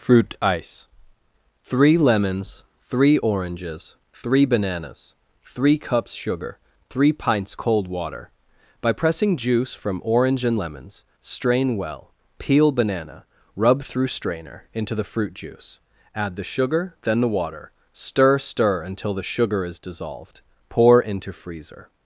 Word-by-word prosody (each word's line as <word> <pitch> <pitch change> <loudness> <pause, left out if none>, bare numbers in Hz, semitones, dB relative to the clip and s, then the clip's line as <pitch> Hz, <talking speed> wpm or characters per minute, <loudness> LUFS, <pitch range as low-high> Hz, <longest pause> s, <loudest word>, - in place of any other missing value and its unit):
~FRUIT 120 -2 +5
ICE~ - - -2 0.8
Three 140 +5 +5
lemons, 100 - +1 0.3
three 140 +4 +5
oranges, 90 -6 -4
three 135 +3 +3
bananas, 95 - -3 0.3
three 145 +4 +2
cups 120 -5 -2
sugar, - - -6 0.3
three 145 +3 +3
pints 105 -9 -2
cold 105 -5 -1
water, 90 -3 -7 0.5
by 115 - +2
pressing 165 - +1
juice 125 -1 0
from 95 -4 -5
orange 125 +3 +2
and 115 -1 +1
lemons, 75 - -8 0.2
strain 125 -1 0
well, 80 -6 -8 0.3
peel 150 +2 +4
banana, 100 - -3 0.3
rub 120 +6 +4
through 130 -1 -2
strainer 80 -9 -6
into 110 +1 -3
the 110 -1 -2
fruit 105 0 -4
juice, - - -12 0.3
add 105 -4 -4
the 100 - -7
sugar, 160 - -2
then 110 +1 +1
the 120 - +3
water, 85 -8 -4 0.2
stir 135 +1 +3
stir 105 - 0
until 95 +2 -5
the 95 - -5
sugar 105 -2 0
is 85 -1 -8
dissolved, 90 -2 -11 0.3
pour 120 +1 +7
into 100 -3 -7
freezer. 80 -2 -14
115 Hz, 135 wpm, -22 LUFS, 95-130 Hz, 0.8 s, pour